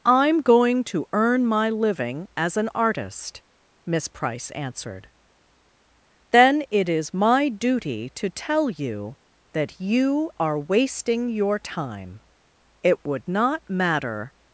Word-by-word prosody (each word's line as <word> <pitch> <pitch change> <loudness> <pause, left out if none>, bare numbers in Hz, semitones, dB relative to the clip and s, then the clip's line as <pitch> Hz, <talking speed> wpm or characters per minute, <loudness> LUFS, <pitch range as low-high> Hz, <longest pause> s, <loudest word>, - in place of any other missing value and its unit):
"I'm 280 +6 +5
going 245 -1 +5
to 165 -10 -4
earn 240 +4 +3
my 220 -1 +2
living 190 - -2
as 165 +5 -2
an 215 +1 0
artist," 220 - -3 0.4
Miss 165 -3 -2
Price 120 +1 -6
answered. 125 -8 -10 1.2
"Then 260 +5 +8
it 200 -4 +1
is 160 -1 -2
my 240 +9 +4
duty 205 - -3
to 200 - -3
tell 300 - -1
you 125 - -7 0.4
that 155 +3 -4
you 265 - 0
are 155 -2 -1
wasting 235 - 0
your 210 -2 -1
time. 105 - -10 0.6
It - - +2
would 145 +4 -5
not 245 - 0
matter 145 - -2
200 Hz, 125 wpm, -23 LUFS, 150-245 Hz, 1.2 s, Then